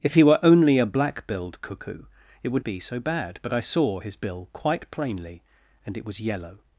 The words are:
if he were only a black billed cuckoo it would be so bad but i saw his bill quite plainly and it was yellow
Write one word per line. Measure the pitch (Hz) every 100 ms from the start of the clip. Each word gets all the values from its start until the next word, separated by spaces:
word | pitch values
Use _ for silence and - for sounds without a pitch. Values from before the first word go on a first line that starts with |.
if | 165
he | 165
were | 147 151
only | 170 170 156 131
a |
black | 113 131 143 - -
billed | 95 90 -
cuckoo | - 95 - 90 - _ _ _
it | 127
would | 131
be | 123 92
so | - 123
bad | 131 165 92 -
but | -
i | 120
saw | - 170 135 95
his | 107
bill | - 104 90 92
quite | - 151 175 -
plainly | - 139 95 85 87 _ _ _ _
and | - 104
it |
was | 110 101
yellow | 110 98 85 101 _